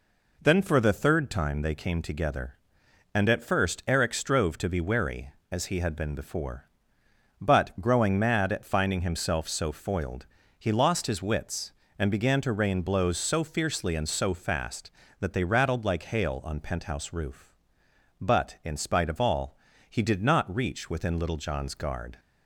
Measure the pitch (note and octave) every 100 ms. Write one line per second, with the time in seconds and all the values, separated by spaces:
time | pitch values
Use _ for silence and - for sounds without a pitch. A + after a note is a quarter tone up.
0 | _ _ _ _ F#3 G3+ G3 D3 A2 F#2+
1 | D3 D#3+ C#3+ - D2 C#2+ D2+ D2 - E2+
2 | - D2+ D#2 C#2 B1+ - _ _ _ _
3 | _ G#2+ G#2 A#2 - F3 F2+ - - C3+
4 | A#2+ - - C3+ F2+ - F#2+ F2 E2+ A#2
5 | D2+ B1+ C#2 _ _ F2+ - F#2 F2 D#2
6 | D#2 C#2+ D2 F2+ C#2 B1 _ _ _ _
7 | _ _ _ _ G#2 C3 F2 - G#2 B2
8 | G#2+ G2 A2+ A2+ F#2+ G2+ - G2+ F#2+ F#2
9 | F2 E2 - E2 - - D#2 - - F#2+
10 | C2+ B1+ - _ _ _ A2 G#2+ D3 E3+
11 | - G#2 F#2+ G#2 - - - _ _ -
12 | G2+ G2+ B2+ C#3 C3+ G#2 G#2 F#2 F2 G2
13 | F2+ E2 - D#3+ D#3 - D#3+ - F#2 D#2+
14 | D#2 - G#2 F#2 - D#2 B1 - - _
15 | - _ F#2+ G2 F2 A#2 C3+ B2 G#2+ F2
16 | - A2+ E2 C2+ D2+ D2+ - E2+ - D2
17 | - F2 D2 - - _ _ _ _ _
18 | _ _ F#2+ A2+ C#2+ - E2 D2+ - F2+
19 | D#2+ D#2+ A#2+ C#2+ C2+ _ _ _ _ -
20 | G#2 F#2+ A2+ D#3+ G2+ F#2+ A#2+ - - E2
21 | F2 E2+ E2 D#2 - C#2+ C#2 - D2+ B1+
22 | A#1 A#1 _ _